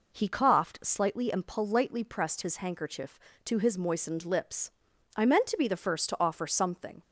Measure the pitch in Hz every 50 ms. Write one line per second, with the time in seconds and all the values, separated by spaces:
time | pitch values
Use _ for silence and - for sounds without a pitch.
0 | _ _ _ - 214 196 - - 269 269 208 147 170 - - - - - - -
1 | 202 - - - 247 233 - 190 170 - - 220 214 202 214 240 269 - - 233
2 | 220 - - - 170 156 - - - 175 160 - 190 185 175 - 156 151 - -
3 | 135 - - _ - - - _ _ - 240 214 190 240 196 185 175 170 165 165
4 | - 156 160 165 165 170 185 165 - _ - - - - _ _ _ _ _ _
5 | _ _ - - 214 247 285 392 523 - - 392 285 214 185 - - 190 165 156
6 | - - - - 175 165 160 - 165 - - - 190 180 175 _ - - - 165
7 | _ _